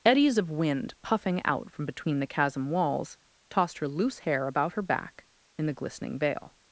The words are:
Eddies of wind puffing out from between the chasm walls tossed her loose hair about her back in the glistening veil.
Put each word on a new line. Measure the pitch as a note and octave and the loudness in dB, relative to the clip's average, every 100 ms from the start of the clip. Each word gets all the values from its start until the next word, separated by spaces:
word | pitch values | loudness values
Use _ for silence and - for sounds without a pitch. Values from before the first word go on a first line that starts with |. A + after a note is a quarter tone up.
Eddies | A3+ C4+ C#4+ A3 | 6 6 6 4
of | E3+ | 0
wind | D#3 D#3+ C#3 - - | 0 2 0 -4 -10
puffing | - A3 F#3+ F3+ | -2 0 2 0
out | - C#3+ - | 0 -2 -4
from | - | -6
between | D3 - D#3+ C#3+ | -6 -4 -2 0
the | C#3 | 0
chasm | - C#3+ C#3 C3+ | 2 0 0 -2
walls | F3 D#3+ C3+ - - _ _ _ | 0 0 0 -6 -12 _ _ _
tossed | - F3 - | 0 0 -2
her | D3 | -4
loose | D3 B3 - | 0 -2 -2
hair | E3+ C#3 C3+ | -2 0 0
about | C#3 D#3+ | 0 0
her | G#3+ | -2
back | F#3 - - - _ _ _ - | -2 -2 -4 -18 _ _ _ -4
in | D#3 | -4
the | |
glistening | C#3 - - - C#3 | -2 -8 -8 -8 -2
veil. | D3 - - _ _ | -2 -2 -10 _ _